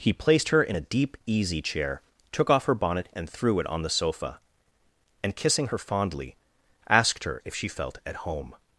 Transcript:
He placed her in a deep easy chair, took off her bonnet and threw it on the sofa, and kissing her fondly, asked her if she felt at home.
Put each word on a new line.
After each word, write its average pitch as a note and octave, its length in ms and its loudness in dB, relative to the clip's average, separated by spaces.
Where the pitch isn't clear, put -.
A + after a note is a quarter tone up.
He A2+ 120 4
placed - 360 4
her D#3 140 6
in - 140 -2
a E3+ 40 0
deep C#3 380 -2
easy G2 340 0
chair, C#2+ 420 -4
took - 180 0
off C3+ 180 4
her C3+ 100 4
bonnet F2+ 380 0
and E2+ 140 -6
threw A2 320 2
it D#2+ 60 -2
on E2 160 -4
the D#2+ 80 -4
sofa, D2+ 480 -2
and G2+ 120 -2
kissing D3+ 340 0
her A2+ 120 -4
fondly, E2 560 -4
asked - 340 4
her C2+ 220 -6
if - 100 -10
she G#2 140 -6
felt - 360 -6
at D2 120 -8
home. D2 280 -6